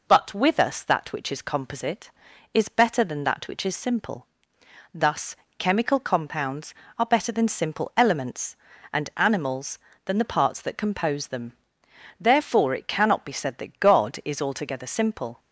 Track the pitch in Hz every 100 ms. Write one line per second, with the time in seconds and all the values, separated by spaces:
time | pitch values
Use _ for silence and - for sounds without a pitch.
0 | _ 196 - 202 285 - 123 - - 139
1 | - - - 139 - 147 131 143 131 196
2 | - _ - - _ 226 208 - 233 -
3 | 196 147 135 - - - 190 - 247 233
4 | - - _ _ _ _ _ - - 165
5 | 151 151 - - _ _ 185 202 240 269
6 | - 175 151 156 135 143 - - - -
7 | 233 226 - 233 226 - 160 - 147 -
8 | 240 156 127 - - - _ - - 151
9 | 147 - 196 202 139 131 139 - _ _
10 | - 202 226 165 139 - - - 208 202
11 | 160 143 - 127 120 _ _ _ _ -
12 | - _ 196 285 - 220 139 131 - -
13 | 214 - - - 139 - 101 _ 196 165
14 | 104 - - 143 139 139 143 131 127 -
15 | 220 - 120 120 _